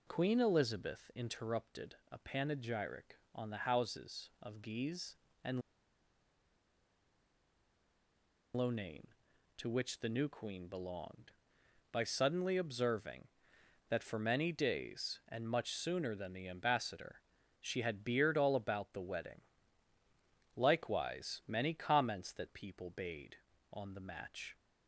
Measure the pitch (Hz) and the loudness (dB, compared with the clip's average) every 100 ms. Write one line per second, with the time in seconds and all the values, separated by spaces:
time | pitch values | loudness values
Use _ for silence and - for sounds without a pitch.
0 | _ - 180 240 240 165 123 104 82 78 | _ 2 4 6 8 6 6 2 -4 -8
1 | - - 120 - 113 113 - - - - | -10 -6 -6 -4 0 -2 -2 -10 -8 -12
2 | _ - - 135 143 143 117 110 87 64 | _ -14 -4 -2 0 -2 -2 0 -2 -6
3 | - - _ - 107 104 - 123 117 - | -12 -20 _ -8 -6 -2 4 4 4 -4
4 | - - - _ - 107 110 110 139 175 | -10 -12 -12 _ -14 -10 -6 -4 -2 -4
5 | - - _ _ 127 127 - _ _ _ | -10 -14 _ _ -2 -2 -4 _ _ _
6 | _ _ _ _ _ _ _ _ _ _ | _ _ _ _ _ _ _ _ _ _
7 | _ _ _ _ _ _ _ _ _ _ | _ _ _ _ _ _ _ _ _ _
8 | _ _ _ _ _ 123 123 117 92 76 | _ _ _ _ _ 2 2 2 -2 -8
9 | - - _ _ _ - 120 120 123 - | -16 -20 _ _ _ -6 0 2 0 -2
10 | 117 117 143 - 110 92 90 95 90 90 | 0 0 0 -2 -6 -6 -6 -6 -4 -6
11 | - - - - _ _ _ _ _ 120 | -8 -12 -20 -20 _ _ _ _ _ -2
12 | 113 - 135 175 185 185 170 120 123 110 | 0 4 4 4 2 2 0 2 2 2
13 | 78 64 - _ _ - - _ _ 113 | -2 -12 -16 _ _ -20 -20 _ _ -2
14 | - 110 110 131 165 160 135 76 60 - | 0 0 2 2 2 2 2 2 -2 -6
15 | - - - 117 113 120 - - 165 180 | -6 -6 -8 -6 0 0 0 -4 -2 0
16 | 135 101 95 92 92 92 123 123 - - | 0 -2 -6 -6 -6 0 2 2 0 -8
17 | - - _ _ _ _ - 127 117 101 | -12 -16 _ _ _ _ -4 0 0 -2
18 | 104 120 156 151 143 135 113 104 101 101 | 0 4 4 6 4 4 2 -2 -2 -6
19 | 90 87 82 - _ _ _ _ _ _ | -2 -4 -4 -14 _ _ _ _ _ _
20 | _ _ _ _ _ - 127 160 - 98 | _ _ _ _ _ 2 4 4 2 -2
21 | 64 65 - - - 110 143 160 - 151 | -2 -6 -8 -10 -4 0 0 -2 4 4
22 | 123 101 - - 87 - 98 - 90 87 | 4 -2 -6 -8 -8 -8 -12 -8 -8 -4
23 | 90 80 64 - _ _ _ 104 98 95 | -4 -6 -12 -18 _ _ _ -10 -8 -8
24 | 95 82 - - - - _ _ | -8 -8 -10 -10 -12 -12 _ _